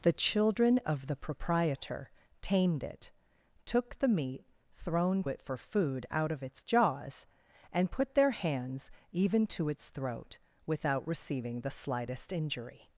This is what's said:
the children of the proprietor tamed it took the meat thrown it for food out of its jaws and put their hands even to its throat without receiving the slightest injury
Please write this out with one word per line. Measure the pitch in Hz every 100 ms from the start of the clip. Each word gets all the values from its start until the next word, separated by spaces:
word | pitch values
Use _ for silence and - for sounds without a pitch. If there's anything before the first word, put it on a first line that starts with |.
the | 175
children | - - 208 214 214 240 247
of | - 147
the | 135
proprietor | - - 143 - 170 170 139 - 139 139 - _ -
tamed | - 190 180 156
it | - - - _ _ _ _ _
took | - 240 240 -
the | 262
meat | 190 131 131 _ _ _
thrown | - - 165 180 190 160
it | 131
for | - 131
food | - 208 156 131 -
out | 156 156
of | 147
its | 131 -
jaws | - 233 190 135 135 - - _ _ - -
and | 175 185
put | - 269
their | - 277
hands | 233 165 135 127 135 - - _
even | 175 190 220 220
to | - 151
its | 147 -
throat | - 131 120 - - _ _ -
without | 156 151 135 156
receiving | 165 - 135 120 120
the | 139
slightest | - - 123 120 127 -
injury | 175 156 131 120 131 -